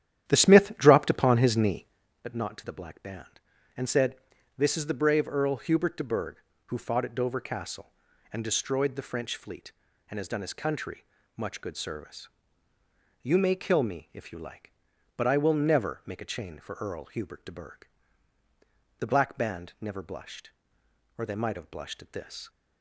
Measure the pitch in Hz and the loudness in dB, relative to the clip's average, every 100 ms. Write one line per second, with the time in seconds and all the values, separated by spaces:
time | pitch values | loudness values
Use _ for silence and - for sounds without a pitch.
0 | _ _ _ 139 - 196 202 - 143 147 | _ _ _ 4 10 10 8 6 10 10
1 | - - 131 117 127 110 107 85 _ _ | 6 2 4 6 4 4 2 0 _ _
2 | _ _ - 117 104 113 - 80 85 - | _ _ -10 -6 -6 -6 -12 -12 -14 -14
3 | 98 92 - _ _ _ _ - 127 147 | -14 -14 -16 _ _ _ _ -8 0 2
4 | 131 - _ _ _ - 143 160 147 131 | 2 -2 _ _ _ -2 0 0 -4 0
5 | 151 151 139 139 139 139 - 160 165 - | 2 2 0 -2 0 -2 0 0 0 -4
6 | 131 107 80 - _ _ _ 123 - 120 | -4 -2 -4 -12 _ _ _ -8 -2 -2
7 | 120 117 123 127 - 110 87 - - _ | -2 -4 -4 -4 -6 -8 -8 -12 -16 _
8 | _ _ _ 113 110 - - 135 139 127 | _ _ _ -6 -4 -4 -4 -2 -2 -4
9 | - 123 - - - 90 - _ _ _ | -8 -8 -8 -10 -10 -14 -14 _ _ _
10 | _ 104 95 107 95 - 156 151 - - | _ -10 -6 -6 -8 -4 -4 -4 -8 -12
11 | _ _ _ - 107 - 95 80 - 76 | _ _ _ -8 -8 -6 -12 -10 -10 -10
12 | 71 - - _ _ _ _ _ _ _ | -12 -20 -20 _ _ _ _ _ _ _
13 | _ _ 123 180 185 185 - 175 117 85 | _ _ 0 2 2 -2 0 0 0 -4
14 | - - - 82 80 - - _ _ _ | -12 -18 -14 -12 -12 -14 -20 _ _ _
15 | _ - 120 143 156 156 151 147 95 64 | _ -2 2 4 2 2 2 2 0 -8
16 | - 92 101 - 95 76 - 98 104 82 | -12 -12 -8 -10 -10 -14 -14 -8 -8 -8
17 | 69 117 98 - - 85 80 - - _ | -8 -8 -8 -12 -14 -14 -16 -18 -20 _
18 | _ _ _ _ _ _ _ _ _ _ | _ _ _ _ _ _ _ _ _ _
19 | 113 139 131 - 113 90 90 _ 107 95 | 0 0 0 -2 -6 -6 -12 _ -10 -10
20 | 82 85 - - - _ _ _ _ _ | -10 -14 -14 -18 -20 _ _ _ _ _
21 | _ - 107 101 113 87 69 85 71 - | _ -10 -8 -4 -4 -4 -10 -12 -12 -14
22 | - 95 - - - _ _ _ | -12 -12 -12 -18 -18 _ _ _